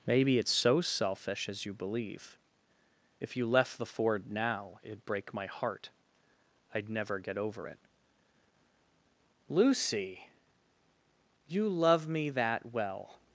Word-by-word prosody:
"Maybe 130 Hz, +1 st, +5 dB
it's -, -, +2 dB
so 125 Hz, +8 st, +6 dB
selfish 100 Hz, -, -1 dB
as 100 Hz, +1 st, -6 dB
you 100 Hz, -, -7 dB
believe. 105 Hz, +2 st, -6 dB, 0.9 s
If -, -, -8 dB
you 125 Hz, -2 st, -1 dB
left 130 Hz, +2 st, +4 dB
the 115 Hz, -, -5 dB
Ford 110 Hz, -3 st, -1 dB
now 105 Hz, -3 st, -3 dB
it'd -, -, -14 dB
break -, -, -5 dB
my -, -, -5 dB
heart. -, -, -5 dB, 0.8 s
I'd 105 Hz, 0 st, -4 dB
never 105 Hz, -3 st, -3 dB
get 95 Hz, +1 st, -7 dB
over 105 Hz, +1 st, -5 dB
it." -, -, -13 dB, 1.7 s
"Lucy! 370 Hz, -, +3 dB, 1.3 s
You 205 Hz, +5 st, 0 dB
love 165 Hz, -3 st, +5 dB
me 155 Hz, -2 st, -1 dB
that 120 Hz, -3 st, -1 dB
well?" 105 Hz, -4 st, -5 dB
115 Hz, 125 wpm, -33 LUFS, 105-155 Hz, 1.7 s, so